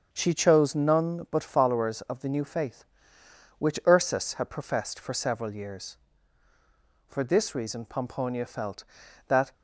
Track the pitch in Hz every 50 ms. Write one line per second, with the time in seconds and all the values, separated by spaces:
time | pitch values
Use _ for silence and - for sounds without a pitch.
0 | _ _ _ - - 180 160 - - 180 160 156 147 139 - 151 143 151 156 160
1 | 165 170 170 170 170 _ - 156 - - - 151 131 123 123 117 113 113 110 -
2 | - - 127 127 - 135 139 147 143 - - 165 151 120 - - _ _ _ _
3 | _ _ _ _ _ - - - - _ _ _ - 151 - - _ 175 175 180
4 | - - - 95 - - - - 123 - - - - - 135 113 - - - -
5 | - - 123 - - 131 117 110 117 107 104 104 101 101 98 92 - - - _
6 | _ _ _ _ _ _ _ _ _ _ _ _ _ _ _ _ _ _ _ _
7 | _ _ - 143 131 123 175 208 - - - 139 113 107 - 117 113 _ - 135
8 | 127 123 - - 127 123 123 120 120 - - 123 110 101 92 - - _ - -
9 | - - - - _ _ 139 127 135 - _ _